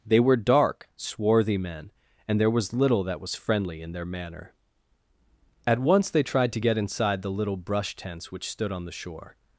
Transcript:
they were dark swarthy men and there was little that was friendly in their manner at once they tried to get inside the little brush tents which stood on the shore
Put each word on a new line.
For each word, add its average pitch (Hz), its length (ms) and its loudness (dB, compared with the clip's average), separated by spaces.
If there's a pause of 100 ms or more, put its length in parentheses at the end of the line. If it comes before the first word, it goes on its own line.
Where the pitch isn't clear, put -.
they 110 140 6
were 127 160 6
dark 120 600 2
swarthy 107 640 2
men 85 340 -8 (360)
and 107 120 2
there 110 100 4
was 113 240 0
little 123 300 2
that 87 180 -4
was 92 140 -8
friendly 92 460 -2
in 82 100 -8
their 85 140 -6
manner 87 480 -10 (1120)
at 120 140 2
once 180 300 4
they 151 140 2
tried 127 300 0
to 117 60 -4
get 110 200 2
inside 101 440 0
the 98 100 -6
little 98 260 -2
brush 101 380 -4
tents 87 360 -10
which - 180 -8
stood 104 220 -4
on 90 140 -6
the 85 60 -10
shore 80 440 -12 (220)